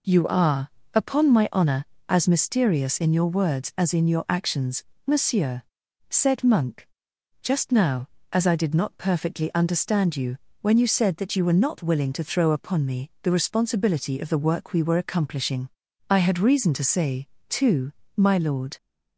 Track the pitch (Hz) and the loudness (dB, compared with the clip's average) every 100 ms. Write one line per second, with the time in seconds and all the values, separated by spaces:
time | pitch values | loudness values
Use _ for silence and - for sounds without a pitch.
0 | - 180 160 185 165 139 139 - - 220 | 4 2 2 2 2 0 -4 -12 -4 -2
1 | - 285 311 233 214 190 160 135 - - | 0 0 4 4 2 2 0 0 -6 -16
2 | - 180 180 170 - 254 240 151 135 - | -2 0 2 0 0 0 0 0 -2 -2
3 | 160 160 170 185 185 135 - - 170 170 | 0 0 0 0 0 -2 -6 -4 -2 2
4 | 165 165 - 180 - 143 127 127 - - | 2 0 -2 -4 -4 -4 -4 -6 -12 -12
5 | - 294 - 226 135 123 _ _ _ _ | -2 -2 0 -2 -2 -4 _ _ _ _
6 | _ - 269 269 254 208 127 - - _ | _ -2 0 2 2 2 0 -6 -20 _
7 | _ _ _ _ - 277 - 233 165 127 | _ _ _ _ -4 -4 2 2 2 0
8 | 131 - - 185 180 165 160 156 208 - | -6 -16 -4 0 2 2 2 0 -2 -4
9 | 196 175 170 - 156 170 170 175 - 208 | -2 -2 -2 -4 -2 0 0 -2 0 0
10 | 185 143 127 127 - - 208 226 240 - | 0 0 -4 -6 -14 -6 0 2 2 0
11 | 214 165 196 190 175 170 269 - 165 156 | 0 -2 -4 -2 2 2 2 -2 -2 0
12 | 135 135 156 - 165 151 - 175 135 127 | -2 -4 -4 0 0 0 -2 -2 -2 -4
13 | 135 _ 175 175 - 220 233 208 214 156 | -8 _ -2 -2 0 -2 -2 0 0 0
14 | - 131 156 151 156 165 - 165 160 170 | -4 -6 -2 0 0 -2 -2 -2 0 -2
15 | - 180 151 139 - 131 131 _ _ _ | -2 -4 -2 -4 -4 -4 -6 _ _ _
16 | _ 196 180 175 214 277 185 143 139 190 | _ 2 2 2 2 2 2 0 -2 -2
17 | 147 131 139 - _ - 269 147 131 - | -2 -4 -8 -20 _ 0 2 2 -2 -10
18 | - - 196 190 156 135 131 - _ _ | -10 0 2 2 0 -2 -6 -12 _ _
19 | _ | _